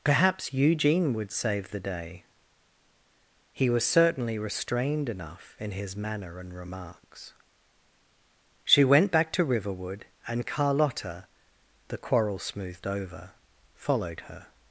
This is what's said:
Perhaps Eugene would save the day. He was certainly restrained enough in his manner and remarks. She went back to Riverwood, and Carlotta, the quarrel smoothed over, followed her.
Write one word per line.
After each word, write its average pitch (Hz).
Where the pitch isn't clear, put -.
Perhaps 151
Eugene 156
would 107
save 104
the 101
day. 90
He 131
was 120
certainly 123
restrained 127
enough 87
in 107
his 95
manner 101
and 90
remarks. 90
She -
went 143
back 160
to 180
Riverwood, 98
and 120
Carlotta, 139
the 117
quarrel 107
smoothed 92
over, 92
followed 95
her. -